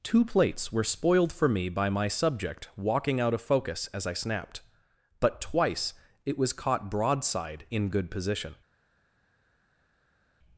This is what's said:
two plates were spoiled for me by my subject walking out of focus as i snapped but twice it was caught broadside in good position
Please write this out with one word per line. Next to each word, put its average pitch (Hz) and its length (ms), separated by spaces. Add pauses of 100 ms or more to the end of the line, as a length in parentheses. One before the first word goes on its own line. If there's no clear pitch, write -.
two 233 220
plates - 460
were 113 120
spoiled 175 480
for - 160
me 95 220
by 98 200
my 101 180
subject 101 720
walking 127 420
out 117 140
of 113 80
focus - 520
as 95 140
i 90 60
snapped - 480 (580)
but - 200
twice - 540 (320)
it 139 140
was 131 140
caught 120 360
broadside 104 800
in 104 200
good 92 200
position 101 460 (2000)